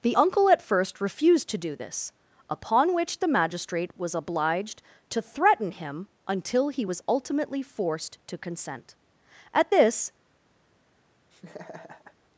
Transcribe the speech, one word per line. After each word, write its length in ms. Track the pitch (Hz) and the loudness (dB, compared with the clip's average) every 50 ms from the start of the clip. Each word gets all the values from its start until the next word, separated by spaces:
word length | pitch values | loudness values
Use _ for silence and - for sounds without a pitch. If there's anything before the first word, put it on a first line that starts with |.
The 160 | - 233 240 | 0 2 4
uncle 340 | - 285 370 - 208 196 392 | 4 4 4 4 4 6 6
at 140 | 359 - - | 4 4 4
first 380 | - 208 180 190 - - - | 0 0 0 0 -2 -4 -6
refused 480 | 196 196 - - 294 339 349 294 - - | -6 -6 -4 2 4 4 4 4 2 -4
to 80 | - | -8
do 180 | 180 160 165 143 | -6 -6 -8 -8
this; 380 | 113 113 104 - - - - _ _ _ _ _ _ _ - | -8 -10 -10 -10 -10 -10 -12 _ _ _ _ _ _ _ -8
upon 460 | 156 - - - 226 247 294 349 349 | -8 -8 -4 2 2 4 4 4 2
which 240 | 339 339 - - _ | 0 -2 -2 -2 _
the 80 | 381 | 0
magistrate 640 | 339 277 190 165 160 170 180 - - 180 170 175 175 - | 2 2 2 2 0 -2 -8 -8 -6 -4 -4 -4 -6 -6
was 180 | - 180 170 180 | -8 -6 -4 -4
obliged 680 | 170 156 - 170 160 151 160 165 180 214 214 - - _ - - _ _ _ | -4 -6 -4 -2 0 0 0 0 -2 -4 -8 -12 -18 _ -20 -20 _ _ _
to 120 | - 233 | -6 -6
threaten 520 | 220 - - 269 330 415 427 - 220 170 - | -6 -6 -4 2 4 4 4 4 -2 -6 -6
him 340 | - 165 147 139 156 196 _ _ _ _ | -8 -10 -8 -8 -10 -12 _ _ _ _
until 440 | - 196 190 - - - 254 277 294 | -4 -4 -4 -4 -2 0 0 0 0
he 160 | 269 - | -2 -4
was 180 | 226 180 180 - _ - | -4 -4 -4 -4 _ 0
ultimately 540 | 226 277 - - 285 294 294 - 269 277 | -2 0 0 -2 -4 -4 -4 -4 -6 -8
forced 560 | 262 - _ - 190 165 156 165 - - - _ _ | -8 -8 _ -4 -2 -2 -2 -4 -6 -14 -14 _ _
to 100 | - 180 | -14 -14
consent. 580 | 165 - 175 170 - - 160 139 120 - - - _ _ _ _ _ _ _ - - - - - | -10 -10 -10 -10 -8 -10 -10 -12 -12 -14 -20 -20 _ _ _ _ _ _ _ -20 -20 -20 -2 0
At 180 | 277 330 _ | 0 2 _
this 400 | 403 359 247 - - - - - _ _ _ _ _ _ _ _ _ _ _ _ _ _ _ _ _ _ _ _ _ _ _ _ _ _ - 165 - 156 156 - - - - - - - _ - _ _ _ _ _ | 6 6 6 6 4 -2 -8 -10 _ _ _ _ _ _ _ _ _ _ _ _ _ _ _ _ _ _ _ _ _ _ _ _ _ _ -20 -20 -18 -18 -18 -16 -18 -18 -18 -20 -20 -20 _ -20 _ _ _ _ _